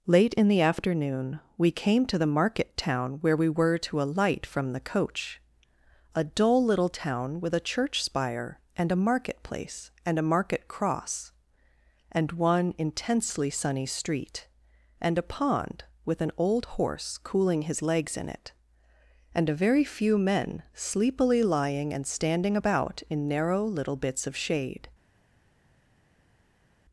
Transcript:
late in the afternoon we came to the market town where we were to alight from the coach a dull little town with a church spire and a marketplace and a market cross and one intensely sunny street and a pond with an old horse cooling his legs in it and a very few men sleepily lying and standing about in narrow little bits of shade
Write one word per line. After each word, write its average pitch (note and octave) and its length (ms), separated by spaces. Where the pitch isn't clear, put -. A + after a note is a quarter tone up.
late F#3 260
in G#3+ 140
the G3+ 140
afternoon D3 800
we E3+ 100
came A3+ 380
to G3+ 100
the D#3+ 80
market D3+ 500
town C3 460
where D#3+ 140
we D#3+ 140
were E3 280
to D#3 240
alight D#3 460
from C3+ 260
the B2+ 60
coach - 600
a D#3+ 80
dull A3+ 420
little F3+ 240
town C3+ 500
with E3+ 140
a E3+ 60
church - 440
spire A#2+ 560
and E3+ 160
a F3+ 60
marketplace - 920
and E3 140
a D#3+ 80
market E3+ 400
cross - 640
and D#3+ 220
one E3+ 440
intensely D#3+ 720
sunny C3+ 360
street - 640
and E3+ 180
a E3+ 60
pond - 600
with D#3+ 160
an D#3+ 160
old G#3 300
horse - 520
cooling F3+ 440
his D#3 200
legs D#3+ 360
in - 100
it - 240
and E3+ 140
a D3+ 80
very A#3 300
few G#3+ 320
men F#3+ 460
sleepily B3 680
lying C#3+ 500
and C#3 120
standing F3 520
about G3+ 560
in D3 160
narrow E3 360
little D3 340
bits C3 280
of C3+ 100
shade - 540